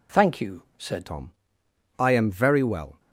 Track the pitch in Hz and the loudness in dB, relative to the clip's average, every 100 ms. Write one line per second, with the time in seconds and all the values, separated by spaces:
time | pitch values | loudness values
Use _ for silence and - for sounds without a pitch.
0 | _ 196 202 - 104 90 _ _ - 87 | _ 2 4 0 -8 -10 _ _ -10 -8
1 | - 76 65 _ _ _ _ _ _ - | -8 -12 -12 _ _ _ _ _ _ -2
2 | 127 123 110 92 127 143 123 92 71 - | 2 4 2 0 2 2 0 -4 -8 -16
3 | _ | _